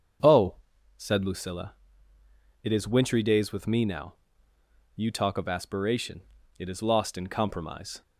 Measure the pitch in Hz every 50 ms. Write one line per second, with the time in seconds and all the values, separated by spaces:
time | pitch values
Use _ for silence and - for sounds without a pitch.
0 | _ _ _ _ - 151 156 123 98 90 - - _ _ _ _ _ - _ _
1 | - - 107 101 95 95 90 - - 92 87 87 92 104 - _ _ _ _ _
2 | - _ - _ _ _ _ _ _ _ _ _ - 104 110 104 95 101 113 127
3 | 131 - - 117 107 110 107 107 104 - - 95 - 107 110 117 117 104 87 76
4 | 69 98 - _ _ _ _ _ _ _ _ _ _ _ _ _ _ _ _ -
5 | 107 113 - - 107 101 - 98 87 92 90 87 - _ - 98 98 107 123 120
6 | - - - 87 - - - - - - _ _ 92 90 90 - 110 110 113 110
7 | 101 - - 90 92 95 - - 110 101 - 90 80 76 76 - 98 - - -
8 | _ _ _